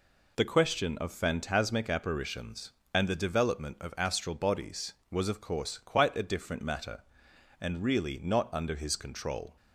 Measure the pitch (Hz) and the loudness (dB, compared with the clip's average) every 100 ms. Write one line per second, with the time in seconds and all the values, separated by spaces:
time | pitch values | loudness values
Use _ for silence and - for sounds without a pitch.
0 | _ _ _ - 104 165 160 - 87 78 | _ _ _ 0 4 6 4 2 -2 0
1 | 87 - 85 82 - 98 110 113 113 82 | -4 0 2 2 2 2 4 0 0 0
2 | 87 76 65 64 57 57 - _ _ 95 | 0 -2 -2 -6 -8 -12 -14 _ _ 2
3 | 95 87 98 110 120 - 73 - 85 - | 2 2 2 4 4 2 -6 -8 -10 -2
4 | 92 - - 80 95 98 53 - - - | -2 0 -4 0 0 0 -4 -8 -10 -12
5 | _ 87 95 104 - 82 67 - - 139 | _ 0 0 -2 -4 -4 -4 -8 2 4
6 | 143 - 95 92 - 85 78 71 - 53 | 4 2 -2 -4 -4 -6 -4 -4 -6 -12
7 | _ - - - _ _ 87 87 110 131 | _ -20 -20 -20 _ _ -4 -2 2 2
8 | 78 67 82 110 - 80 80 73 76 - | 0 -4 2 2 2 -4 -4 -4 -4 -4
9 | 69 - 78 60 50 _ _ | -6 -6 -4 -4 -8 _ _